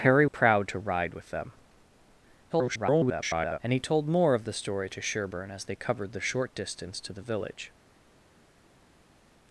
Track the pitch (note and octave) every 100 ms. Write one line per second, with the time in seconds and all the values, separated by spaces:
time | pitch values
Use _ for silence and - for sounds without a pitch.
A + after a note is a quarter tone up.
0 | C3+ C3+ D3 - A#2+ G#2 G2 F#2+ G#2 F2+
1 | E2+ F2 - D#2 B2+ - _ _ _ _
2 | _ _ _ - _ E3 B2+ A2 G#2+ D#3
3 | C3 D#2+ - E2 D#2 D#2+ A#2 B2+ - D#3
4 | D3 E3+ E3+ B2 A2+ - - G2 F#2+ -
5 | - A2 G2 F2+ G2 G2 - G2 - A2
6 | G2 G2 - B2+ C3 - - - F2+ -
7 | - F#2+ - A2 - - - _ _ _
8 | _ _ _ _ _ _ _ _ _ _
9 | _ _ _ _ _